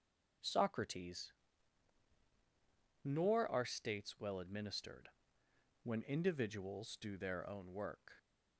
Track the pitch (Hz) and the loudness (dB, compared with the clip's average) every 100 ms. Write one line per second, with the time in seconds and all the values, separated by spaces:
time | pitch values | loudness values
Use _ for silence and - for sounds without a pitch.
0 | _ _ _ _ - 196 196 - 104 92 | _ _ _ _ 0 4 4 4 -2 -2
1 | 87 90 - _ _ _ _ _ _ _ | -6 -8 -10 _ _ _ _ _ _ _
2 | _ _ _ _ _ _ _ _ _ _ | _ _ _ _ _ _ _ _ _ _
3 | 139 143 185 226 - 123 120 - 123 104 | 0 4 6 6 6 4 2 -2 0 0
4 | - - 104 95 90 104 104 - - 64 | -2 -4 -2 -2 -2 -4 -2 -4 -8 -12
5 | - _ _ _ _ _ _ _ 120 113 | -16 _ _ _ _ _ _ _ -2 -2
6 | - 143 180 151 107 104 95 101 110 - | 0 2 2 2 0 0 -4 -6 -8 -8
7 | 107 98 95 90 - 101 90 92 98 - | -6 -2 -2 -2 -2 -6 -6 -4 -4 -6
8 | - - _ _ _ | -16 -20 _ _ _